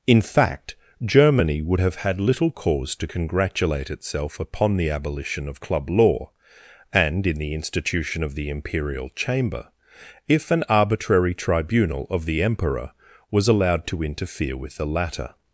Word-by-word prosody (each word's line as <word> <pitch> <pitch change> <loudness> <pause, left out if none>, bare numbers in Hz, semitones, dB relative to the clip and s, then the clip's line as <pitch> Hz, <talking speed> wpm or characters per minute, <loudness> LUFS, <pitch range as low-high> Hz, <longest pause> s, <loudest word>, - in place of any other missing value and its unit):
In 120 -3 +8
fact, 95 - +1 0.3
Germany 125 - +5
would 90 +4 0
have 95 -1 +1
had 100 -2 -2
little 130 +11 +2
cause 70 - -2
to - - -5
congratulate 85 -5 -1
itself 75 0 -6
upon 105 -2 0
the 80 -4 0
abolition 70 -1 -5
of 70 - -12
club - - -3
law, - - +3 0.6
and 90 +6 +3
in 80 -4 +1
the 75 0 -5
institution 80 +1 -2
of 75 -3 -4
the 75 0 -6
Imperial 75 -3 -5
Chamber, 125 -2 -2 0.6
if 155 +2 +3
an 165 -1 +3
arbitrary 105 -4 +3
tribunal 85 +3 0
of 90 -3 -3
the 80 0 0
Emperor 110 0 -1 0.4
was 105 +1 +3
allowed 90 -6 +3
to 85 -4 -4
interfere 75 -3 -5
with 65 - -11
the 75 - -4
latter. 80 +1 -4
85 Hz, 150 wpm, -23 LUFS, 75-105 Hz, 0.6 s, In